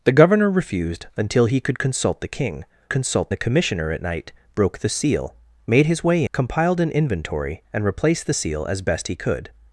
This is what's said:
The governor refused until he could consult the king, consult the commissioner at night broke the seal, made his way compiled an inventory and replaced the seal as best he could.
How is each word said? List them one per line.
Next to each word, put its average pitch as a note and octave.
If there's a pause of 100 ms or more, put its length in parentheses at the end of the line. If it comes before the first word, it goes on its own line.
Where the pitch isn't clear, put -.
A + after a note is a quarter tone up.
The B2
governor F#3+
refused F2+ (100)
until A2
he B2+
could C3
consult -
the -
king, E2 (220)
consult G2
the G2
commissioner G2+
at -
night E2+ (220)
broke G2
the G#2+
seal, F2 (300)
made C#3
his E3
way E3+
compiled E3
an E3
inventory E2 (100)
and G#2+
replaced D3+
the D3+
seal D2+
as F#2+
best F2+
he F#2+
could. D2 (220)